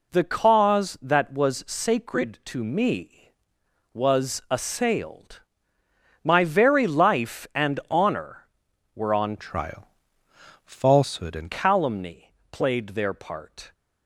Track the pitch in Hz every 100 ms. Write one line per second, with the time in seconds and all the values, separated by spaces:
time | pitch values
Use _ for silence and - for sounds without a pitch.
0 | _ 180 170 - 220 220 202 202 190 -
1 | 131 147 139 135 139 131 - - - 233
2 | - 247 254 101 - 131 110 156 247 107
3 | - _ _ _ _ _ _ _ _ 110
4 | 135 135 131 - _ 127 - - 240 180
5 | 78 - _ - _ _ _ _ _ _
6 | _ _ 151 175 175 160 247 285 220 147
7 | 190 160 117 - - 143 147 139 - 165
8 | 202 107 76 - _ _ _ _ _ -
9 | 107 107 104 107 - 82 80 - _ _
10 | _ _ _ _ - - _ - 131 143
11 | 135 - 85 80 82 - 190 196 143 104
12 | 90 80 _ _ _ - 139 123 101 101
13 | 101 92 - 78 76 - - _ _ _